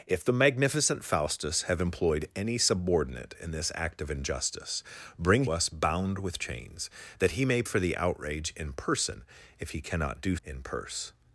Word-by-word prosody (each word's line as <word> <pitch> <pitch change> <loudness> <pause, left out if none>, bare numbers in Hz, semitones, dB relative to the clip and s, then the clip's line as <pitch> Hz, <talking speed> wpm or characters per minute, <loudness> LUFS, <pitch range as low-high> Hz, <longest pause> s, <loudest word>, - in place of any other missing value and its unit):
If 90 -1 0
the 125 - +3
Magnificent 135 +2 +5
Faustus 75 +3 +1
have 90 -1 0
employed 85 -4 0
any 115 +5 -1
subordinate 90 - +2
in 80 - -9
this 80 +1 -1
act 85 0 -4
of 75 - -6
injustice, 70 -3 -2 0.4
bring 95 +10 +5
us 85 +1 +3
bound 90 +4 0
with 95 -3 -4
chains - - -6 0.3
that - - +4
he 135 - +1
may 120 -2 +3
for 110 - +1
the 90 -3 0
outrage 75 +3 -2
in 75 -4 -7
person, - - -1 0.4
if - - -8
he - - -6
cannot - - -3
do 95 -2 0
in 65 - -12
purse. - - -6
90 Hz, 170 wpm, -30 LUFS, 80-110 Hz, 0.4 s, Magnificent